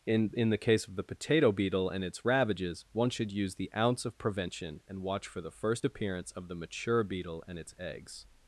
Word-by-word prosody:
In 110 -2 +3
in 115 -2 +3
the 105 - +4
case 110 0 +4
of 95 - -14
the - - -3
potato 150 -5 +5
beetle 95 -2 +1
and 95 0 -3
its 90 +3 -7
ravages, 105 -9 +2
one 120 +3 +2
should 115 -3 -2
use 100 -2 -2
the 95 -1 -5
ounce 120 +3 +3
of 120 -2 -6
prevention 90 -7 -4
and 95 -1 -9
watch 95 +1 -3
for - - -8
the 80 - -10
first 115 +4 -1
appearance 100 -10 -2
of 90 -1 -10
the 90 - -9
mature 115 +8 +1
beetle 90 -5 -6
and 85 -2 -9
its 80 0 -13
eggs. - - -10
100 Hz, 220 wpm, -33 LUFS, 90-115 Hz, -, potato